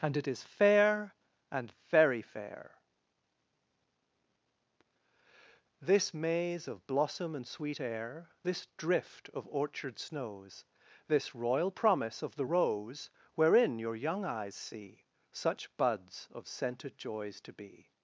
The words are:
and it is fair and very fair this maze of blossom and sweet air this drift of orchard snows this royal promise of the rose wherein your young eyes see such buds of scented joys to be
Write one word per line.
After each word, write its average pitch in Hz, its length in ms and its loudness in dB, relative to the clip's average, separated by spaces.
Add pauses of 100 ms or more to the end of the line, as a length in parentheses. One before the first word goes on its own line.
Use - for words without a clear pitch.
and 147 160 0
it 143 100 -2
is 131 160 -6
fair 208 680 4 (380)
and 120 200 -6 (180)
very 143 320 6
fair - 500 -12 (3000)
this 185 300 4
maze 165 540 -2
of 107 180 -10
blossom 151 500 0
and 127 120 -8
sweet 147 320 -6
air 120 480 -8 (160)
this - 240 -4 (100)
drift - 560 -2
of - 180 -6
orchard 143 480 -4
snows 104 680 -8 (420)
this - 280 2
royal 127 360 0
promise 151 520 2
of 147 140 -8
the 143 80 0
rose 127 680 0 (260)
wherein 160 440 4
your 113 160 -4
young 165 300 -4
eyes 107 300 -6
see 104 440 -14 (340)
such - 440 -2
buds 107 580 -2
of 117 120 -10
scented 127 500 -6
joys 107 440 -6
to 107 120 -16
be 98 340 -16 (160)